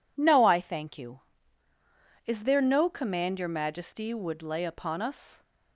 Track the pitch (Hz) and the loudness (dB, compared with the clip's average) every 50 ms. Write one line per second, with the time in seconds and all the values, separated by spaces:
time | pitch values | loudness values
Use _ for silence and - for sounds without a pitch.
0 | _ _ _ - 294 320 311 262 233 202 175 175 - - 175 156 156 151 - - | _ _ _ 0 4 6 6 8 8 6 6 4 0 -6 -8 -8 -8 -10 -12 -12
1 | 127 120 127 135 _ _ _ _ _ _ _ _ _ _ _ _ _ _ _ _ | -12 -12 -14 -18 _ _ _ _ _ _ _ _ _ _ _ _ _ _ _ _
2 | _ _ _ _ _ - 233 208 214 254 277 285 269 262 269 285 330 359 - - | _ _ _ _ _ -6 -6 -2 2 2 4 4 4 4 4 4 2 2 0 -4
3 | 269 208 185 175 175 185 190 185 180 170 170 156 151 151 151 175 170 - - - | -4 -4 -2 -2 -2 -2 -2 -2 -4 -4 -2 -2 -2 -4 -4 -6 -12 -12 -10 -8
4 | 214 220 233 226 190 165 156 156 160 156 156 165 175 170 - - - 165 160 175 | -8 -6 -6 -6 -4 -6 -6 -6 -6 -6 -4 -4 -4 -6 -6 -6 -6 -6 -4 -4
5 | 214 262 277 - - - - - _ _ _ _ _ _ _ | -4 -6 -6 -10 -16 -20 -20 -20 _ _ _ _ _ _ _